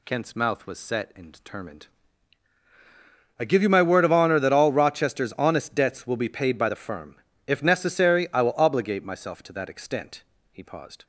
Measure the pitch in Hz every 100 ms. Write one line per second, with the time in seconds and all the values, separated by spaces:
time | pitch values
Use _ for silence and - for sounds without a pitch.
0 | - 123 107 113 117 101 - 90 - 113
1 | 98 - 82 76 - 101 87 76 - _
2 | _ _ _ _ _ _ _ _ _ -
3 | _ _ _ - 110 190 202 190 170 180
4 | 165 170 165 156 135 139 151 135 147 -
5 | 143 - 120 - 147 160 - 139 135 -
6 | - 120 117 - 135 117 110 104 - 98
7 | 73 69 _ _ - 139 151 180 175 -
8 | 180 175 175 127 120 123 156 139 104 98
9 | 98 92 98 87 - 95 90 - - 120
10 | - - _ _ _ - 92 82 69 -